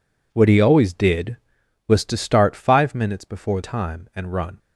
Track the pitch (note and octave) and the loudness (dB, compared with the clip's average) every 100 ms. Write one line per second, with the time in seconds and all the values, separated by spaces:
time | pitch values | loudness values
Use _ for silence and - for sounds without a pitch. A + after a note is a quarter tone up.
0 | _ _ _ A#2 G#2+ G#2 G#2+ D#3 G2+ - | _ _ _ 2 4 6 6 4 2 0
1 | G2 E2 G#2 A#2+ _ _ _ _ - G#2+ | -2 0 -6 -14 _ _ _ _ 0 0
2 | - A#2 - A#2 G2+ - - C3 D3 B2 | 0 -8 -2 2 2 0 0 2 0 -4
3 | G#2+ G2 - G2 - G2 - A#2+ E2+ E2+ | -6 -6 -12 -10 -6 -6 -6 -8 -8 -10
4 | F2+ - F2+ F#2 E2+ F#2 _ | -14 -12 -8 -6 -8 -12 _